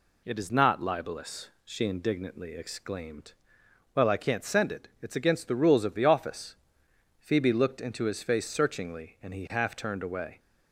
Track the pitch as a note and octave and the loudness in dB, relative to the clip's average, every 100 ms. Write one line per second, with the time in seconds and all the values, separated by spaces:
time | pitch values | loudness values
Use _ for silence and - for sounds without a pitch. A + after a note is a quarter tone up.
0 | _ _ - A2 F#2 B2 C#3 F#2 F2+ F2 | _ _ -8 -6 0 4 6 4 -2 -4
1 | E2+ D#2+ - - - _ - - A2 F#2 | -4 -8 -8 -14 -14 _ -16 -4 -2 0
2 | G#2 F#2 F#2 - F2 D#2+ E2+ - - F#2+ | -2 -2 -6 -10 -10 -10 -10 -10 -8 -8
3 | D#2+ D2 - _ _ _ _ _ _ - | -8 -14 -18 _ _ _ _ _ _ 2
4 | A#2 G2+ - G#2+ - G3+ G#3 D#2+ - _ | 4 4 0 -2 0 0 2 -4 -12 _
5 | - - D#3+ E3 - B2 D#3+ C3+ G#2 G2 | -8 0 0 0 -2 2 6 6 4 2
6 | C#3 D3 - - - - _ _ _ _ | 4 4 2 -10 -16 -18 _ _ _ _
7 | _ _ - D3+ C3 A2+ C3 - B2 - | _ _ 0 4 4 4 2 0 -8 -2
8 | A2+ G2+ - A2+ - - D3+ - F2 E2 | -2 -2 0 0 0 0 0 0 -8 -10
9 | D#2+ _ F#2+ F#2+ F2+ A#2 A#2 - A2 G2 | -14 _ -10 -10 -4 -2 -2 -4 -6 -6
10 | F#2 F2+ E2+ - _ _ _ | -4 -6 -6 -12 _ _ _